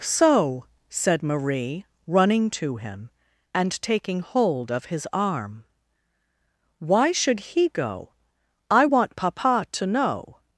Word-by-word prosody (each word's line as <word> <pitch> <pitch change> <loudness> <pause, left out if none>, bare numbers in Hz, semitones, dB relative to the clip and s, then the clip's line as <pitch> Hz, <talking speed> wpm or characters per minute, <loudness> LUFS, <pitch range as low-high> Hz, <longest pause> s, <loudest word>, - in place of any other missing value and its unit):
"So," 150 - +3 0.2
said 170 -4 0
Marie, 140 +1 -3 0.2
running 195 +6 +4
to 145 - -5
him, 105 +1 -13 0.4
and 185 +1 +1
taking 210 -5 -2
hold 170 - -1
of 125 +1 -4
his 165 -4 -6
arm. 115 - -4 1.1
"Why 210 - +3
should 255 - 0
he 345 0 +3
go? - - -7 0.6
I - - +7
want 260 -6 +2
papa 220 +5 0
to 195 - -3
know." 260 +8 -2
185 Hz, 120 wpm, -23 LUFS, 140-225 Hz, 1.1 s, I